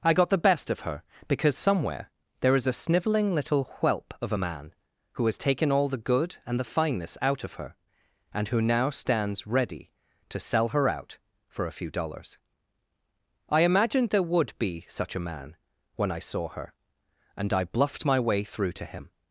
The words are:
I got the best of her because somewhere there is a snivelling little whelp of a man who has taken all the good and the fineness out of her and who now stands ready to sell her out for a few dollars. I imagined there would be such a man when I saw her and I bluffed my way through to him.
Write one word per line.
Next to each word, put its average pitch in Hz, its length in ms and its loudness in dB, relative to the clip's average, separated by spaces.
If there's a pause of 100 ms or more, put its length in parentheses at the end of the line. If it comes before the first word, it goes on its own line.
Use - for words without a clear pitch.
I 165 100 4
got 180 180 4
the 196 60 4
best 170 340 2
of 107 100 -2
her 73 220 -6 (240)
because 139 300 2
somewhere 143 520 0 (300)
there 131 160 6
is 127 100 2
a 127 80 2
snivelling 202 640 2
little 139 300 2 (140)
whelp 123 400 0
of 110 140 -2
a 104 40 0
man 82 380 -4 (400)
who 117 120 0
has 113 100 2
taken 139 340 0
all 139 200 2
the 123 140 -6
good 135 420 0
and 120 120 -2
the 127 120 -4
fineness 131 500 -2
out 135 240 0
of - 100 -8
her - 220 -10 (580)
and 104 140 -2
who 117 140 0
now 117 280 2
stands 104 560 -2
ready 110 460 -2 (380)
to 95 100 -6
sell 113 300 0
her 143 180 0
out 76 300 -6 (320)
for 95 160 -4
a 80 60 -6
few 85 180 -10
dollars. 78 480 -8 (1120)
I 156 120 4
imagined 208 480 2
there 202 120 2
would 165 360 0
be 87 300 -4
such - 280 -4
a 87 100 -2
man 76 300 -8 (400)
when 101 160 -2
I 85 80 -6
saw 85 300 -4
her - 240 -10 (640)
and 101 160 -2
I 95 140 2
bluffed 135 400 -2
my 135 160 4
way 107 240 0
through 98 300 -4
to - 120 -10
him. 73 260 -14 (200)